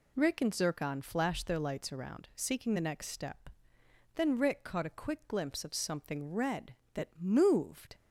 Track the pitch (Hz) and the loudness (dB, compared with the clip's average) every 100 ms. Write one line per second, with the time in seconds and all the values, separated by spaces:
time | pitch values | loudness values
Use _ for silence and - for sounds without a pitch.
0 | _ - 311 - 233 - 180 - 143 139 | _ 2 2 4 0 4 2 2 -4 -4
1 | - 170 165 170 - 165 147 139 - 135 | -2 0 2 0 -2 -2 -2 -4 -8 -8
2 | 131 - - - - 262 233 202 160 147 | -10 -12 -14 -8 -4 -2 0 0 0 -4
3 | - - 143 - - - _ _ _ - | -10 -8 -10 -10 -18 -20 _ _ _ -20
4 | _ - 320 247 285 - - 180 160 - | _ -2 0 4 2 0 -4 -4 -4 -6
5 | - 302 - 214 143 - - - - 151 | -6 -6 -4 -2 -2 -6 -8 -6 -4 -6
6 | - 147 143 185 269 208 - - _ - | -6 -8 -4 -2 -2 -4 -8 -20 _ -8
7 | - 160 180 226 392 240 - - - - | -8 -6 4 6 8 6 0 -12 -20 -20
8 | _ | _